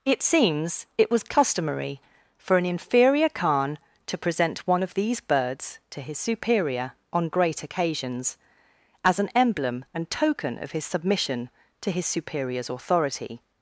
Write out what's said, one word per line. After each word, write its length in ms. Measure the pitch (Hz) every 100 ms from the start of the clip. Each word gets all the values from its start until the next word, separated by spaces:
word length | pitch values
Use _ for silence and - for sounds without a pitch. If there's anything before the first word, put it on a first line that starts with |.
It 200 | - 269
seems 640 | - 330 208 151 165 - - -
it 160 | -
was 120 | 233
customary 760 | - - 277 - 160 139 139 143 _ _ _ _
for 200 | - 180
an 80 |
inferior 640 | 180 175 - 240 254 285 311
khan 520 | - 175 143 139 151 _ _
to 120 | - -
present 480 | 175 160 170 -
one 160 | - 180
of 120 | 185
these 260 | - 214 240
birds 600 | - 143 127 135 - - _
to 120 | -
his 160 | 131 147
superior 760 | - 226 220 226 156 123 127 - _
on 160 | 175 165
great 360 | 180 175 151
occasions, 720 | - - 170 156 127 123 127 - _ _ _ _ _ _
as 160 | 185 180
an 100 | 202
emblem 480 | 247 247 185 131 123 -
and 160 | 165 165
token 540 | - 311 302 139 120
of 80 | -
his 140 | 160
submission 680 | - 170 175 202 - 120 123 _ _ _
to 100 | -
his 160 | 175 170
superior's 640 | 170 - 151 131 123 120
authority. 680 | 127 - 175 143 - 113 117 _ _